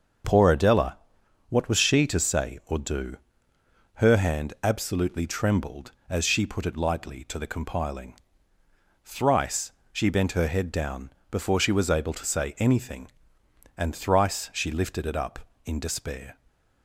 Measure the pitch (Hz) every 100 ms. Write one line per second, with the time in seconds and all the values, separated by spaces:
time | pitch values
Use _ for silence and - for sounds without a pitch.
0 | _ _ - 101 95 76 98 113 65 -
1 | _ _ _ _ _ 120 - 117 - 143
2 | 147 85 - 78 64 65 - 80 69 71
3 | 64 64 _ _ _ _ _ _ _ -
4 | 113 110 92 76 73 - 104 110 - 90
5 | 90 - 85 - 104 101 67 69 71 _
6 | - 87 82 - 101 - 87 76 82 82
7 | - 67 - 78 71 87 78 90 76 67
8 | 64 - _ _ _ _ _ _ _ _
9 | - - 135 120 69 - - _ _ -
10 | 107 95 95 90 82 92 87 85 73 67
11 | 67 _ _ 101 - 95 - 101 87 80
12 | 78 80 - - 71 - 117 123 - 65
13 | 65 _ _ _ _ _ - - 85 -
14 | - 95 98 - - - 82 78 92 -
15 | 78 76 65 - - _ - 80 80 -
16 | - 65 67 - _ _ _ _